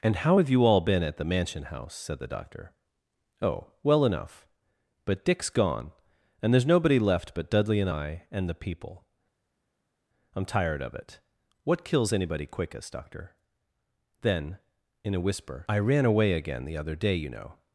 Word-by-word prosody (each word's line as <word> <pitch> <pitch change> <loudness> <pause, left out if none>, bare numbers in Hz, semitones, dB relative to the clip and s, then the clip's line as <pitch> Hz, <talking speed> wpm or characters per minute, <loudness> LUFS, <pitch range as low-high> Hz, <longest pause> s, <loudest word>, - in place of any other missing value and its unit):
"And 110 -1 +2
how 180 +5 +5
have 180 -7 +5
you 125 -2 +6
all 105 -5 +7
been 90 0 +2
at 75 -2 -4
the 75 - -5
mansion 85 -3 -2
house?" - - -12
said - - -8
the - - -9
Doctor. - - -12 0.7
"Oh, - - -3
well 150 -1 +5
enough. 125 - -3 0.6
But 95 -1 -2
Dick's 180 -1 +1
gone, - - 0 0.5
and 110 +3 +2
there's 125 -1 +6
nobody 165 -4 +6
left 90 -5 0
but 85 - -7
Dudley 105 -1 +3
and 95 -2 0
I 75 0 -5
and 95 -5 -3
the - - -5
people. - - -11 1.3
I'm 95 0 -4
tired 80 -7 -1
of - - -9
it. - - -15 0.4
What 175 +2 0
kills 135 - +1
anybody 85 -8 -2
quickest, - - -8
Doctor?" - - -14 0.8
Then, 80 +7 -2 0.4
in 100 - -3
a 90 - -1
whisper, 95 -1 -5
"I 105 -1 +1
ran 135 +7 +3
away 110 -4 +4
again 70 -6 -5
the 80 +1 -8
other 75 +1 -6
day, 100 +4 +1
you 80 -4 -4
know." - - -14
95 Hz, 175 wpm, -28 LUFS, 80-115 Hz, 1.3 s, all